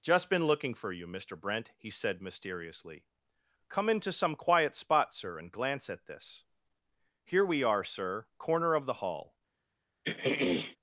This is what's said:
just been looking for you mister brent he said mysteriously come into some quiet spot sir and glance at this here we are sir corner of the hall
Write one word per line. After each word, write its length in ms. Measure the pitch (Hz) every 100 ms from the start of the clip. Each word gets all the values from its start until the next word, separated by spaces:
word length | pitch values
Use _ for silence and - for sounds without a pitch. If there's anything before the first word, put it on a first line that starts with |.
just 300 | - 180 -
been 160 | 185 160
looking 260 | 151 135
for 180 | 113 104
you 140 | 90
mister 300 | 87 92 -
brent 380 | 85 95 110 110 _
he 140 | 110
said 320 | - 110 92
mysteriously 800 | 95 - 98 90 82 - 82 78 _ _ _ _ _ _ _
come 180 | - 214
into 240 | 220 196
some 240 | - 175
quiet 380 | 151 - 170 151
spot 400 | - - 151 -
sir 240 | - 95 82
and 140 | 85
glance 400 | 104 131 139 -
at 160 | 87 -
this 360 | 71 - - _ _ _ _ _ _ _ _
here 220 | - 180
we 160 | 196 151
are 220 | 120 104
sir 440 | 92 - 92 104 - _
corner 340 | - 165 170
of 140 | 156 131
the 100 | 117
hall 400 | 95 78 - _ _ _ _ _ _ _ - - 131 139 175 170 - -